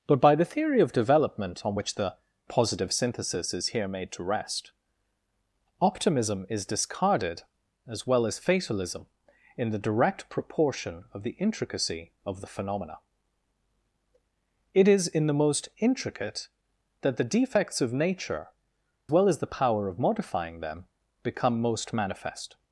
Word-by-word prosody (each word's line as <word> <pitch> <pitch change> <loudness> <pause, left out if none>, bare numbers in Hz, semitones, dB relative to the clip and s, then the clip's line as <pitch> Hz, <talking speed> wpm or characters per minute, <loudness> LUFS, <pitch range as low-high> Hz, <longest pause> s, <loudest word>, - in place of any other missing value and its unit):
But 145 -5 +5
by 150 0 +10
the 170 +3 +4
theory 300 - +2
of - - +4
development 115 - +2
on 105 -1 -1
which 105 0 -3
the - - -3 0.3
Positive - - +1
synthesis - - -1
is 90 - -1
here 100 - -2
made 95 -1 -7
to - - -8
rest, - - -3 1.1
Optimism 105 -6 +2
is 105 -4 -3
discarded - - 0 0.4
as - - -8
well 125 -2 +4
as 105 - -2
Fatalism, 120 - -1 0.5
in 120 - -1
the 110 -1 -2
direct 110 +1 +1
proportion 85 +3 -2
of 100 +2 -12
the 120 - -5
intricacy 130 - -2
of 95 -1 -7
the - - -12
phenomena. 100 -1 -7 1.7
It 195 +2 +7
is 195 -3 +6
in 155 -3 +1
the 150 - +2
most 145 -1 +2
intricate 255 +5 -2 0.5
that - - +1
the - - -1
defects 215 - +2
of 125 -3 0
Nature, 175 +7 -2 0.6
well 180 +6 +6
as 175 -8 +4
the - - -4
power 110 -6 0
of 95 - -7
modifying 85 -1 -2
them, 80 +3 -9 0.4
become 120 -3 0
most 115 -1 -2
manifest. 100 -5 -5
120 Hz, 145 wpm, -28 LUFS, -, 1.7 s, by